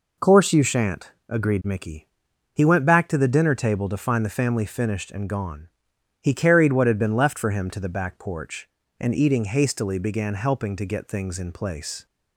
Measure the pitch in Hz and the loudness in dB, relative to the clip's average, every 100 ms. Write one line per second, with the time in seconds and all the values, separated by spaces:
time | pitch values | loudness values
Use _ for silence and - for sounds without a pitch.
0 | _ _ - 196 - 160 131 131 107 82 | _ _ 6 6 6 2 4 0 -2 -4
1 | - _ - 113 107 101 101 95 85 78 | -12 _ -8 -2 0 -2 -2 -6 -8 -14
2 | _ _ _ _ _ - 151 170 139 170 | _ _ _ _ _ 2 4 4 6 4
3 | 165 156 135 139 165 131 117 101 98 101 | 2 0 2 2 2 0 0 -2 -2 -4
4 | - 117 107 - 123 117 104 - 117 95 | -2 -2 -2 -2 -2 -2 -4 -2 -2 -2
5 | - 95 101 101 92 76 80 _ _ _ | -6 -10 -6 -6 -6 -10 -18 _ _ _
6 | _ _ 147 131 170 170 151 127 120 104 | _ _ -2 2 4 6 6 4 2 2
7 | 110 110 143 - 110 101 92 98 92 92 | 0 2 0 0 -2 -2 -4 -6 -6 -4
8 | 92 _ - 82 71 - - _ _ _ | -8 _ -10 -10 -10 -14 -18 _ _ _
9 | 127 113 147 131 101 135 139 - 104 95 | -2 0 2 2 0 0 0 -2 -4 -2
10 | 104 104 104 98 131 135 104 98 98 104 | -2 -4 -4 -4 -2 -2 -4 -6 -6 -6
11 | - 104 95 87 90 - 101 78 - - | -6 -6 -6 -6 -8 -6 -8 -6 -10 -14
12 | _ _ _ | _ _ _